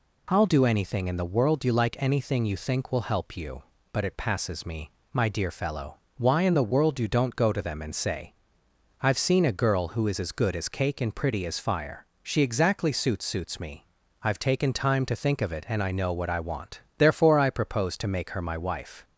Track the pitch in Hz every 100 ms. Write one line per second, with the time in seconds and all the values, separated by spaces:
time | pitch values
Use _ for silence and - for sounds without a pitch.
0 | _ _ - 190 214 147 127 107 95 101
1 | 90 90 87 104 139 151 127 117 117 -
2 | 131 139 - 127 110 98 - 127 - 127
3 | - 101 - - 73 65 - _ _ 110
4 | 95 - - 98 - 85 85 80 76 _
5 | _ 131 113 104 92 - 85 76 69 -
6 | _ - 120 151 190 165 110 127 156 135
7 | 110 120 127 - 113 101 87 76 76 -
8 | - 73 - _ _ _ _ _ _ _
9 | 131 135 - 185 160 95 113 95 85 117
10 | 107 98 87 - 107 85 - - 139 -
11 | 117 - 143 110 87 - - 90 73 -
12 | _ _ - 156 135 117 170 202 165 -
13 | 135 101 - 95 82 - 80 71 _ _
14 | _ _ 110 104 135 131 139 - 135 135
15 | 131 117 143 143 92 80 - 107 95 95
16 | 92 87 87 85 82 76 - - _ _
17 | 151 - 160 151 135 - 113 113 92 -
18 | 101 95 85 98 85 82 87 78 - -
19 | -